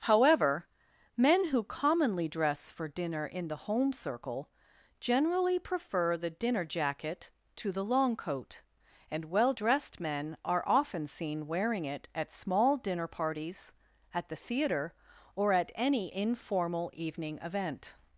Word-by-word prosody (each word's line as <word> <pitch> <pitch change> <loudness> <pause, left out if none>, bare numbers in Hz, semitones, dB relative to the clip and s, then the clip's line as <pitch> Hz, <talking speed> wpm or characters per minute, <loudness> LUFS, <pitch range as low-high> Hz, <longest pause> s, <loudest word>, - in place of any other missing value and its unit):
However, 215 - +6 0.5
men 325 +9 +6
who 250 -6 +2
commonly 275 - +2
dress 150 -2 -1
for 160 - -6
dinner 155 -1 -4
in 175 +1 -6
the 155 +6 -8
home 260 +6 +2
circle 265 - -6 0.5
generally 350 +9 +3
prefer 185 - 0
the 170 0 -4
dinner 220 +2 0
jacket 155 +1 -3 0.3
to 200 - -2
the 195 +1 -3
long 255 +1 +3
coat, 140 - -6 0.5
and 155 +1 -3
well 215 +11 +4
dressed 245 +3 +1
men 155 -1 -4
are 180 0 +1
often 190 - +2
seen 155 -1 -5
wearing 195 +1 0
it 140 0 -6
at 160 -1 -3
small 220 +9 +3
dinner 180 -9 -3
parties, 160 +3 -5 0.4
at 175 - -3
the 160 - -7
theater 240 - -1 0.4
or 205 +2 +3
at 180 -3 +3
any 240 -6 +1
informal 190 -5 -1
evening 160 -1 -6
event. 170 -4 -5
180 Hz, 140 wpm, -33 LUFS, 160-245 Hz, 0.5 s, However